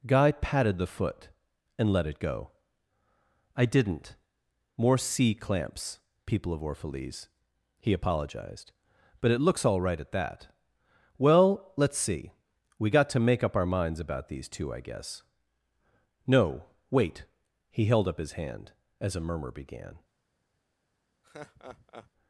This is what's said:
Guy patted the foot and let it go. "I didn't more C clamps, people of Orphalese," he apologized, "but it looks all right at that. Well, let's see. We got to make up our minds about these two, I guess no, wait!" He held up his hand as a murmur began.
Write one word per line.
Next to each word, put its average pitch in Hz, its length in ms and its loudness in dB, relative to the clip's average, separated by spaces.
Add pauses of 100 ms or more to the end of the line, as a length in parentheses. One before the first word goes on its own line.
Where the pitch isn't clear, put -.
Guy 131 260 6
patted 113 480 0
the 90 80 0
foot - 420 -6 (480)
and 107 160 4
let 85 140 2
it 76 100 -8
go. 64 320 -6 (1040)
"I 127 100 4
didn't 107 500 0 (600)
more 123 220 4
C 120 380 0
clamps, - 640 -6 (260)
people 90 280 -2
of 78 80 -6
Orphalese," 69 640 -8 (500)
he - 160 0
apologized, 76 800 -4 (500)
"but 120 80 4
it 120 120 2
looks 165 220 2
all 101 160 4
right 90 200 0
at 73 120 -12
that. - 440 -8 (640)
Well, 180 580 6
let's 139 220 0
see. 90 320 -4 (480)
We 107 100 0
got 143 200 4
to 135 100 0
make 120 240 2
up 104 120 -2
our 90 120 2
minds 85 320 0
about 71 280 -8
these 65 220 -10
two, 69 240 -8
I 60 60 -10
guess 64 440 -14 (1000)
no, 101 400 2 (240)
wait!" 120 360 0 (440)
He 110 180 -2
held 110 200 2
up 87 120 -6
his 76 140 -8
hand 60 380 -10 (300)
as 95 160 -4
a 87 40 -4
murmur 82 300 -6
began. 67 480 -16 (2250)